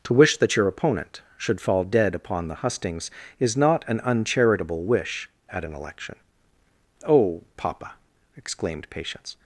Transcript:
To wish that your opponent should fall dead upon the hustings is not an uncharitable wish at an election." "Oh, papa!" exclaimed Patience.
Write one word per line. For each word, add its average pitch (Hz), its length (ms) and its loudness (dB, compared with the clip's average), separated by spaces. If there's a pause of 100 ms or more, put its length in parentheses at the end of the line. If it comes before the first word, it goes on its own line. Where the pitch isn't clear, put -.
To - 100 -2
wish 147 240 8
that - 180 2
your 104 120 2
opponent 95 540 -2 (160)
should - 240 -4
fall 95 220 2
dead 98 320 2
upon 85 320 -6
the 78 140 -10
hustings 90 500 -6 (280)
is 120 180 0
not 151 300 2
an 113 140 -2
uncharitable 107 840 2
wish 101 460 -2 (200)
at 90 140 -8
an 78 120 -10
election." 73 400 -12 (880)
"Oh, 101 380 4 (120)
papa!" - 380 -8 (420)
exclaimed - 540 -8
Patience. - 560 -12